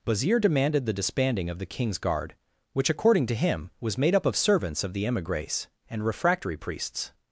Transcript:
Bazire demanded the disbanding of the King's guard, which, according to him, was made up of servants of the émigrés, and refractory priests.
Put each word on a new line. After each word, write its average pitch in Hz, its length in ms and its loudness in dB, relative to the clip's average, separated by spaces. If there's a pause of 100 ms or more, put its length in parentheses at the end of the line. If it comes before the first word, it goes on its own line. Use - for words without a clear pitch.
Bazire 135 360 2
demanded 147 440 2
the 110 80 0
disbanding 101 560 0
of 87 100 -6
the 95 60 -4
King's 113 320 -2
guard, 78 380 -2 (380)
which, 135 160 0
according 165 380 4
to 117 80 0
him, 107 340 0 (100)
was 110 180 -2
made 151 160 2
up 190 120 2
of 127 100 2
servants 104 480 2
of 92 80 -6
the 101 120 -2
émigrés, 90 640 -2 (240)
and 110 160 -4
refractory 113 500 0
priests. - 560 -8 (200)